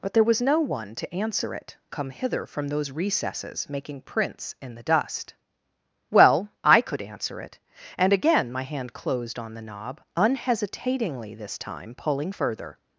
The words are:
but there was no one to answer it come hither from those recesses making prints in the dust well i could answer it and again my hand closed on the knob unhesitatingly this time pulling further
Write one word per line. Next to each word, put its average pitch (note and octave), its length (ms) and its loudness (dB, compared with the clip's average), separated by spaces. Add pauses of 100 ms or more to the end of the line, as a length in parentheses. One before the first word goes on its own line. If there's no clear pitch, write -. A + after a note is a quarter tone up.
but G3 120 -4
there A3 100 8
was A3 180 4
no C#4 180 4
one A#2+ 360 -2
to - 180 -8
answer F#3 400 -2
it - 240 -10 (100)
come C3+ 220 -6
hither D3+ 360 -2
from C#3+ 220 -4
those D3 240 -2
recesses C#3+ 800 -4
making C#3 320 -6
prints - 580 -6
in B2 140 -10
the A#2 80 -14
dust - 520 0 (760)
well F3+ 400 8 (120)
i F3 200 8
could - 180 -6
answer G2+ 400 -8
it - 180 -14 (380)
and F#3+ 160 4
again F#3+ 400 2
my C3 120 -4
hand C3 280 -6
closed B2 460 -4
on A2+ 160 -8
the A2+ 80 -10
knob A2 400 -10 (120)
unhesitatingly G#3 1200 -2
this G#2+ 240 -10
time F#2 360 -10
pulling D3+ 400 -2
further G#2+ 480 -4 (180)